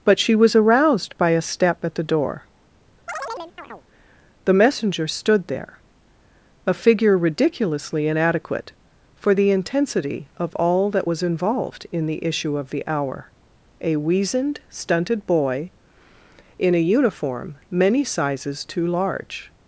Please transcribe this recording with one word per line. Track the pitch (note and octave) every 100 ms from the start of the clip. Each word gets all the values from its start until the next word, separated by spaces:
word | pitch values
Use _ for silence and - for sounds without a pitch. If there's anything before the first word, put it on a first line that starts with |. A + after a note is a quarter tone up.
But | - G3
she | -
was | A3 A3+
aroused | A3 G#3+ A#3+ D#4 A3 - -
by | E3+
a | E3
step | D#3+ - F3+ E3
at | E3+
the | -
door. | D#3 D#3+ C3 - - _ _ _ _ _ E5+ D#5+ C5+ G#4 E4+ F4+ D4 G3 _ _ _ _ _ _
The | -
messenger | F#3+ A#3 - G#3+ E3+ D#3+
stood | - - G#3+ -
there, | C#3 - - _ _ _ _ _ _ _ _ -
a |
figure | F3+ A#3 A3 A3 F#3
ridiculously | E3+ D3+ D4+ - G3+ D3 - D#3 D3+
inadequate | D#3 E3 E3 - - - _ _ _ _ _
for | G#3
the | G3 G3+
intensity | G3 F#3 C#4 C#4+ G3+ C#3+ B2 - -
of | E3+
all | - E3+ F3+ G3+
that | G3 -
was | E3
involved | F3 E3 F#3 B3 - - -
in | E3+ D#3
the | D#3 E3
issue | D#3 D#3+ C#3+
of | C#3
the | C#3+ -
hour | D#3 C#3 - - _ _ _ _ _
a | E3 D3+
weazened, | D3+ F#3 G3 B3+ C#4 D4 _
stunted | - - E3+ F3 A3+ -
boy, | E3+ C3+ B2+ F3 _ _ _ _ - _ - _ -
in | F#3 F3
a |
uniform | E3 A#3+ B3 - C#3 B2 C#3 C#3+ _
many | F3+ F#3+ B3+
sizes | C4+ - C#3+ C#3 C#3+ C#3+ -
too | F3+ E3+
large. | F3 F#3+ - - - - _